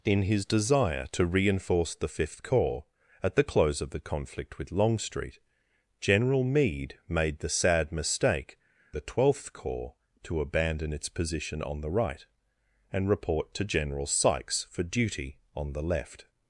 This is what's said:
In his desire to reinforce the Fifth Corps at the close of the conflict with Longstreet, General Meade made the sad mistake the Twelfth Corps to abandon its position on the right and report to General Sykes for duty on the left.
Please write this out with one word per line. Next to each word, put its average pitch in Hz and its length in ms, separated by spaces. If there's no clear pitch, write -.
In 101 200
his 98 240
desire 107 640
to 90 160
reinforce 95 640
the - 140
Fifth - 360
Corps 73 440
at 95 140
the 139 80
close 78 380
of 71 80
the 78 100
conflict - 580
with 71 140
Longstreet, 104 680
General 127 440
Meade 110 540
made 80 300
the 78 100
sad 85 420
mistake 80 680
the - 100
Twelfth - 500
Corps 62 440
to 80 200
abandon 78 520
its - 160
position 78 540
on 73 180
the 76 80
right 90 340
and 98 180
report 82 460
to - 80
General 71 420
Sykes - 640
for - 140
duty 85 560
on 71 160
the 73 120
left. 82 420